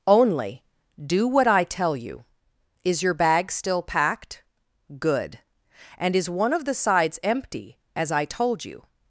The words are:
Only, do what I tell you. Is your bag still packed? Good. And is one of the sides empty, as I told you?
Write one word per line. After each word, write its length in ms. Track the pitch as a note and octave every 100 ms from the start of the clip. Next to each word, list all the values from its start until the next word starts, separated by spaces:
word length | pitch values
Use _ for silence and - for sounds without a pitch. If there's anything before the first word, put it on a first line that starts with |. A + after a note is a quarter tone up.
| -
Only, 560 | G#3+ B3 D#3 G#2 C3 _ _ _ -
do 280 | C#3+ F3+ A#3+
what 200 | C4+ B3
I 160 | G3
tell 320 | F3 - F3
you. 300 | C#3 A2+ B2 - _ _ _ _ _
Is 200 | F3+ E3
your 100 | F#3
bag 380 | D#3 E3 E3 F#3
still 320 | - G3 F3+
packed? 580 | - E3 D3+ A3 - - _ _ _ _ _ C#3
Good. 420 | D#3 C3+ E2+ D#2 _ _ _ _ -
And 200 | - F#3
is 140 | F#3 F3
one 240 | F3+ A3+
of 120 | E4
the 80 | C#4
sides 460 | C4 A3 F#3 D#3+ -
empty, 560 | G3 B3 - A2 G#2 - _
as 160 | - D#3
I 140 | D3+
told 400 | D3 - A#3+ G#3+
you? 200 | - B1 _ _ _